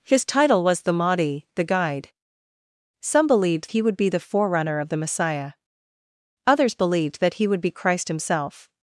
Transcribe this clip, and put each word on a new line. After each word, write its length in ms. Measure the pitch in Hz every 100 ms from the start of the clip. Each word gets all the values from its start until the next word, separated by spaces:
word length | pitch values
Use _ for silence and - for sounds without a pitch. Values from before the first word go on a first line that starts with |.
His 220 | - 269
title 380 | - 269 294 202
was 180 | 180 180
the 120 | -
Mahdi, 540 | 175 175 180 151 143 _
the 80 | -
guide; 460 | 165 185 165 139 - _ _ _ _ _ _ _ _ _
some 260 | - 302 311
believed 420 | 233 180 165 -
he 140 | 220
would 140 | 220 196
be 120 | 196
the 100 | 170
forerunner 600 | - 202 208 170 156 151
of 100 | 151
the 80 | 156
Messiah; 560 | 156 - 165 147 139 - _ _ _ _ _ _ _ _ -
others 280 | 285 247
believed 460 | - 180 175 151 -
that 140 | 180
he 120 | - 208
would 140 | 196
be 100 | 170
Christ 380 | - 190 180 -
himself. 600 | 160 - 165 143 - - _